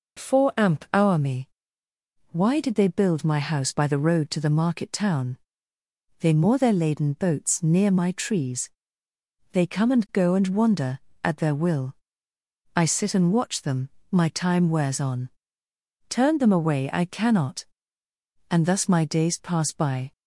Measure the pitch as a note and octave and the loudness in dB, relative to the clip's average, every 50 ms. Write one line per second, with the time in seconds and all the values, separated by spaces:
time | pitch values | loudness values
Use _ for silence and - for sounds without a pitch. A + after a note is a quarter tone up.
0 | _ _ _ - - - C4 C4+ C4+ C#4 - - G#3+ F#3+ D#3 - - _ - G3 | _ _ _ -18 -4 0 2 2 2 2 2 2 2 2 2 -2 -4 _ 2 2
1 | G3+ G3+ F3+ D3+ C#3+ C#3 C3 B2+ C3+ _ _ _ _ _ _ _ _ _ _ _ | 4 4 2 2 0 -2 -4 -6 -8 _ _ _ _ _ _ _ _ _ _ _
2 | _ _ _ _ _ _ - E3 F#3 A#3 C#4 D#4+ - C4+ G#3 - G3+ F#3 - - | _ _ _ _ _ _ -4 0 0 0 0 0 -2 -2 0 2 0 2 2 0
3 | G3+ F#3 E3 D3 - D#3 D3+ D3 C#3+ D3 D#3+ C#3+ C3+ - - - D3 C#3 D3 C#3 | 0 0 0 0 0 0 0 0 -2 -2 -2 -2 -2 -2 -2 -2 0 0 0 0
4 | D3 E3 E3+ E3 D3 - - D#3 D3 D3+ D3+ D#3 E3 E3+ E3 - - - - - | 0 0 0 0 -2 -2 -6 -4 0 0 2 2 0 0 -2 -4 -8 -10 -6 -4
5 | G#3 G#3 E3 C3+ B2+ B2 B2+ _ _ _ _ _ _ _ _ _ _ _ _ _ | -2 -2 -2 -2 -2 -4 -8 _ _ _ _ _ _ _ _ _ _ _ _ _
6 | _ _ _ _ - E3 D#3 D#3 D#3+ G3 B3+ C#4 C4+ A#3+ G#3 F3 E3 D#3 D3 - | _ _ _ _ 0 2 4 4 4 2 2 2 2 2 2 2 0 0 0 0
7 | D3+ D3 C#3+ _ G3 F3+ D3+ C3+ _ - - - E3+ D#3 E3 F#3 G3+ G3+ F#3+ F3+ | -2 -2 -2 _ -2 -2 -2 -2 _ -6 -4 -2 0 2 2 4 4 2 2 2
8 | F3 F3+ F3+ - - - A#3 F3 C3+ B2+ B2+ B2 - - _ _ _ _ _ _ | 0 -2 -4 -6 -6 -4 -2 -2 -2 -4 -6 -8 -10 -12 _ _ _ _ _ _
9 | _ _ _ _ _ _ _ _ _ _ - F#3 F3 E3+ - F3+ A3 A#3+ C4+ A#3+ | _ _ _ _ _ _ _ _ _ _ -2 -2 -2 0 0 -2 0 2 2 2
10 | G3+ _ - G3+ F3+ F3 F3+ F#3+ G3 F#3+ F#3+ G3+ A3+ A3+ G#3 D#3 C#3 B2+ C3+ - | 0 _ 0 0 2 2 2 0 0 0 0 0 2 2 2 0 -2 -4 -4 -8
11 | - - - _ - F3 D#3 - E3 D3+ D3 C#3+ E3 F3+ D#3+ C#3 C3 C3 - _ | -12 -20 -14 _ -4 -4 -2 0 -2 -2 0 0 0 0 0 -2 -4 -6 -10 _
12 | _ _ _ _ _ _ _ _ _ _ _ _ _ _ _ F3 E3 D#3 - - | _ _ _ _ _ _ _ _ _ _ _ _ _ _ _ 0 0 0 0 -2
13 | G#3 G3 - G3 F3 E3+ G3 A#3+ - - - - - D3+ C3 C3 C3 - - - | -4 0 2 2 2 2 2 0 -2 -4 -8 -6 -4 -4 -4 -4 -6 -8 -12 -20
14 | _ _ - F3+ E3+ D#3 _ - F3 F3+ F3 F3+ F3+ E3 D#3+ D#3+ C#3+ C3+ C3 - | _ _ 0 2 2 2 _ -2 -2 0 2 2 2 2 2 0 0 -2 -2 -4
15 | C#3+ C3 B2+ B2+ B2+ B2+ _ _ _ _ _ _ _ _ _ _ _ _ _ _ | -4 -4 -4 -6 -8 -10 _ _ _ _ _ _ _ _ _ _ _ _ _ _
16 | _ _ - A#3 B3+ D4 D#4+ D4 C4+ G#3+ G3 F3 D#3 D#3+ D3 C3+ C3+ C3+ - E3+ | _ _ -2 0 2 2 2 4 4 4 4 4 2 0 0 0 -2 -4 -2 -4
17 | F3 F3 - - G#3 A#3+ A3+ F#3 C#3 B2+ - - - _ _ _ _ _ _ _ | -4 -4 -4 -4 0 2 2 2 0 -2 -6 -12 -18 _ _ _ _ _ _ _
18 | _ _ _ _ _ _ _ _ _ _ F3 E3+ D#3+ E3+ F#3 G3+ - - F#3 E3 | _ _ _ _ _ _ _ _ _ _ 0 0 2 2 0 0 0 0 2 2
19 | D#3+ D3 - D#3+ D#3+ E3+ - - - - F3+ E3 D#3 - - - D#3+ C#3 C3 B2+ | 0 0 0 0 0 0 -4 -6 -6 -4 -2 -2 -2 -4 -2 -4 -4 -2 -2 -4
20 | B2+ C#3 _ _ _ | -8 -10 _ _ _